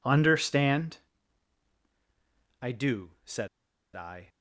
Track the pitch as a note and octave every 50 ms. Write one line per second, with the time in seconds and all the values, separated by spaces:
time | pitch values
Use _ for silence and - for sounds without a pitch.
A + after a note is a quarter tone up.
0 | _ C3 C#3 D3+ D3+ D#3 D#3+ D3+ - - - C#3+ C#3+ C#3 C#3 D3 E3 D#3+ - -
1 | _ _ _ _ _ _ _ _ _ _ _ _ _ _ _ _ _ _ _ _
2 | _ _ _ _ _ _ _ _ _ _ _ _ B2 B2 B2 G#2 C3+ C#3 A#2+ G2+
3 | F#2 E2 _ _ _ - - - G#2+ G2 _ _ _ _ _ _ _ _ - F#2
4 | F2 F2 F2+ F2+ F2+ F#2 _ _